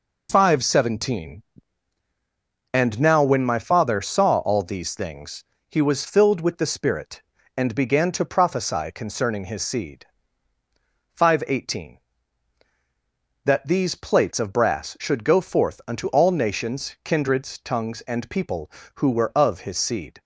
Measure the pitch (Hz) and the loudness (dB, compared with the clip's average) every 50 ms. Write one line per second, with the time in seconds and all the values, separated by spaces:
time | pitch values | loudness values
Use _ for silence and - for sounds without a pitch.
0 | _ _ _ _ _ - - 196 196 185 160 135 113 - - 151 117 117 113 107 | _ _ _ _ _ 2 4 4 6 6 4 4 2 2 2 2 2 2 -2 -4
1 | - - 123 95 80 73 76 104 _ _ _ - _ _ _ _ _ _ _ _ | -4 -4 -4 -4 -6 -10 -14 -18 _ _ _ -20 _ _ _ _ _ _ _ _
2 | _ _ _ _ _ _ _ _ _ _ _ _ _ _ - 131 127 120 101 110 | _ _ _ _ _ _ _ _ _ _ _ _ _ _ 0 0 0 0 0 2
3 | 143 160 160 156 143 131 135 135 131 123 117 113 - - 180 175 156 123 107 101 | 4 4 6 4 4 4 2 2 2 0 -2 -2 0 2 2 2 4 2 0 -2
4 | - - - - 202 180 131 95 - 98 104 104 95 95 104 92 82 - - - | -2 -2 0 2 2 4 2 0 0 0 0 0 0 -2 -6 -6 -6 -8 -6 -6
5 | 101 82 76 71 73 - - - _ _ _ _ _ _ - 160 147 143 143 127 | -8 -8 -8 -12 -14 -16 -16 -18 _ _ _ _ _ _ -2 0 2 2 0 -2
6 | - - - 196 208 208 208 165 160 170 170 - 165 - - - - 127 95 76 | -4 0 4 4 6 6 4 0 -2 -4 -2 -2 -4 -4 -4 -4 -2 -2 -2 -2
7 | 71 _ - - _ _ _ _ _ _ _ - 127 123 107 123 135 110 139 147 | -8 _ -18 -20 _ _ _ _ _ _ _ -4 -2 -2 0 -2 0 2 2 2
8 | 170 185 175 - 170 - - - 180 165 - 123 - - 101 85 78 80 - - | 2 0 -2 -4 -6 -2 2 2 2 2 0 -6 -6 -4 -4 -4 -6 -6 -8 -10
9 | 117 104 - - 131 120 107 101 95 87 110 98 - - - 123 92 76 69 _ | -10 -10 -4 -2 -2 -2 -2 -4 -6 -8 -8 -8 -6 -4 -4 -4 -4 -6 -12 _
10 | - _ _ _ _ _ _ _ _ _ _ _ _ _ _ _ _ _ _ _ | -20 _ _ _ _ _ _ _ _ _ _ _ _ _ _ _ _ _ _ _
11 | _ _ _ - 170 165 160 143 - - 135 117 - - - 104 80 65 62 _ | _ _ _ 2 4 4 4 2 0 -2 -4 -4 -2 -6 -8 -8 -8 -14 -20 _
12 | _ _ _ _ _ _ _ _ _ _ _ _ _ _ _ _ _ _ _ _ | _ _ _ _ _ _ _ _ _ _ _ _ _ _ _ _ _ _ _ _
13 | _ _ _ _ _ _ _ _ _ 139 135 - - 143 175 190 185 170 - _ | _ _ _ _ _ _ _ _ _ 0 0 0 2 0 0 0 0 -2 -4 _
14 | - - 220 175 110 85 - - 113 98 98 120 117 101 80 73 - - - _ | -4 2 2 2 2 2 -2 -4 -6 -2 2 2 2 2 2 -2 -6 -14 -14 _
15 | - - 151 117 107 151 165 185 165 - - 165 110 78 - - - - 120 110 | -4 -2 -2 0 2 2 2 2 2 0 0 0 0 0 -2 -8 -10 -8 -8 -6
16 | - - - 139 170 185 185 156 120 107 98 - 123 113 123 139 - - - _ | -6 0 2 4 4 4 2 0 -2 -2 -2 -4 -6 -6 -6 -6 -8 -12 -14 _
17 | _ - 170 156 143 131 135 135 135 - - - _ - 131 117 110 113 113 - | _ -2 -2 0 2 0 0 0 -2 -8 -18 -16 _ -4 -4 -2 -2 -4 -8 -10
18 | - - 120 120 117 - - 190 180 - 95 82 76 - - - - - _ - | -8 -6 -6 -6 -6 -4 -6 -6 -4 -4 -6 -8 -8 -12 -18 -20 -20 -20 _ -2
19 | 156 135 120 113 113 110 _ 147 147 120 92 95 - 101 92 - - - 127 101 | -2 0 2 2 0 2 _ 2 2 2 2 -4 -10 -8 -6 -6 -4 -4 -4 -6
20 | 78 65 _ - _ | -6 -10 _ -20 _